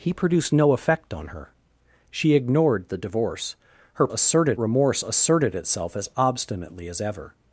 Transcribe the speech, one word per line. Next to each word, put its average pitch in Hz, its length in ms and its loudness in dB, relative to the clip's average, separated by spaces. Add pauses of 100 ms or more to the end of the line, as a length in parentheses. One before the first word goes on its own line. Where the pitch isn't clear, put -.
He 175 120 -4
produced 175 380 0
no 147 200 6
effect - 420 0
on 78 140 -10
her. 78 240 -14 (580)
She 156 240 2
ignored 131 560 2
the 95 80 -6
Divorce; 98 580 -4 (380)
her - 160 2
asserted 139 500 2
remorse 123 460 0
asserted 139 500 2
itself 87 420 -6
as 101 220 -6
obstinately 90 720 -4
as 87 120 -10
ever. 104 360 -8 (160)